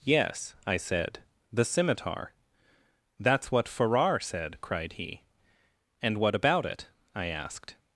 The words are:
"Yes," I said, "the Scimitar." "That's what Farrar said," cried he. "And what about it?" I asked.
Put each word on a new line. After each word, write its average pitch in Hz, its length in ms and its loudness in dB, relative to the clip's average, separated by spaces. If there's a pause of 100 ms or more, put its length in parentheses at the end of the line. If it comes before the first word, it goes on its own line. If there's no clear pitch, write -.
"Yes," 135 520 0 (100)
I 95 120 0
said, - 420 -2 (340)
"the 117 120 2
Scimitar." - 680 -2 (840)
"That's 123 320 2
what 120 160 4
Farrar 127 520 2
said," 80 420 -6
cried 82 320 -4
he. - 300 -10 (760)
"And 110 160 0
what 104 160 4
about 139 320 4
it?" - 220 -8 (260)
I 90 140 -4
asked. - 480 -8 (200)